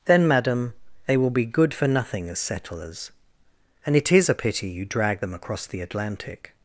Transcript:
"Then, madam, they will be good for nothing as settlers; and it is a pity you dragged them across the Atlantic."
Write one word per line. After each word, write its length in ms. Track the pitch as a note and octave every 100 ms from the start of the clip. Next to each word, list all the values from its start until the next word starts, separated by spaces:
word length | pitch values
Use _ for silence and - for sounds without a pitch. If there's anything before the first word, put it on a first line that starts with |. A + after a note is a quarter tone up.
"Then, 220 | - F3 E3
madam, 460 | C3 B2 B2 A#2+ - - -
they 120 | - C3+
will 120 | B2+
be 160 | B2
good 280 | A#2 D#3+ D#3+
for 140 | - C#3
nothing 420 | C3+ A#2 G2 F2
as 100 | F2+
settlers; 720 | - A2+ - E2+ E2 E2+ - - _ _ _ _ _ _
and 100 | -
it 160 | D3 -
is 180 | F#3 F3
a 60 |
pity 360 | B2 A2+ - G2
you 160 | F2+
dragged 380 | G2+ A#2 G#2+ G2
them 140 | F#2
across 320 | F2 - G2+ -
the 140 | F#2+
Atlantic." 720 | F2 G#2 G#2 G2+ - - - _